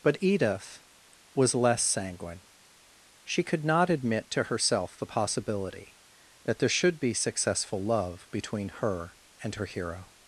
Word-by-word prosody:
But 150 -1 +4
Edith 185 - +1 0.5
was 130 -3 +5
less 120 -1 +4
sanguine. 90 -2 -1 0.8
She 175 - 0
could 170 -2 -2
not 165 +4 +4
admit 120 -10 0
to - - +2
herself - - +1
the - - -6
possibility 100 -4 -3 0.4
that - - -2
there - - +3
should 180 -3 +4
be 125 -5 0
successful 95 - 0
love 100 -5 -2
between 105 -1 -5
her 90 -8 -5 0.3
and 105 -2 -6
her 105 - -4
hero. 90 -1 -8
110 Hz, 140 wpm, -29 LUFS, 95-140 Hz, 0.8 s, was